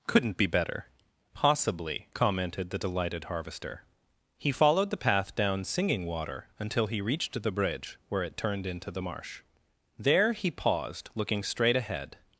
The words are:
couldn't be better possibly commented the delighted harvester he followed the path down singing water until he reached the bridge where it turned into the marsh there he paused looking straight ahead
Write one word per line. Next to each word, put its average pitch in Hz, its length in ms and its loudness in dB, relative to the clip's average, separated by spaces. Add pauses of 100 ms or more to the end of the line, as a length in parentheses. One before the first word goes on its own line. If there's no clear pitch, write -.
couldn't 117 300 4
be 98 100 4
better 87 400 0 (460)
possibly 87 800 0
commented 92 560 0
the 95 80 -4
delighted 87 460 -2
harvester - 580 -6 (540)
he 143 160 -2
followed 170 380 4
the 190 60 -2
path 98 380 0
down 98 300 0
singing 135 420 0
water 78 420 -6 (100)
until 107 280 0
he 104 140 -2
reached 117 420 -2
the 110 80 0
bridge 90 480 -2 (100)
where 98 140 0
it 85 140 -6
turned 98 300 -2
into 90 240 -6
the 92 120 -4
marsh - 420 -8 (560)
there 175 360 4
he 185 160 -2
paused 80 640 0
looking 107 280 -2
straight 120 340 2
ahead 85 420 -4 (220)